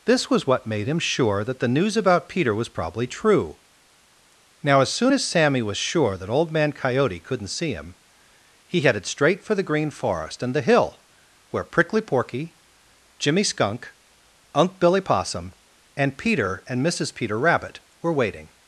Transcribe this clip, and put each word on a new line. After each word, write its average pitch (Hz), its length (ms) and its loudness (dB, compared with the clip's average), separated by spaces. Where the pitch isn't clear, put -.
This 247 240 2
was 226 180 0
what 127 180 2
made 107 220 -4
him 156 120 0
sure 107 440 0
that 123 160 -6
the 127 80 0
news 170 280 2
about 185 340 2
Peter 127 260 0
was 117 140 -4
probably 95 360 -4
true. 123 520 0
Now 139 180 6
as 127 80 2
soon 254 240 2
as 269 140 0
Sammy 147 360 2
was 104 160 -4
sure 113 400 0
that 95 120 -10
Old 156 220 0
Man 151 200 0
Coyote 127 480 -2
couldn't 101 280 -8
see 156 260 -6
him, 85 220 -12
he 175 160 -2
headed 113 240 2
straight 180 380 0
for 220 120 -2
the 190 80 -2
Green 151 280 -2
Forest 85 520 -4
and 127 120 -4
the 147 60 2
hill 185 400 2
where 95 140 -2
Prickly 190 380 0
Porky, 135 540 -4
Jimmy 165 260 0
Skunk, 117 500 -2
Unc' 180 260 2
Billy 180 220 4
Possum, 92 540 -4
and 139 200 0
Peter 117 520 -2
and 127 120 -2
Missus 165 300 -2
Peter 107 280 -4
Rabbit 131 400 0
were 170 120 -2
waiting. 87 360 -2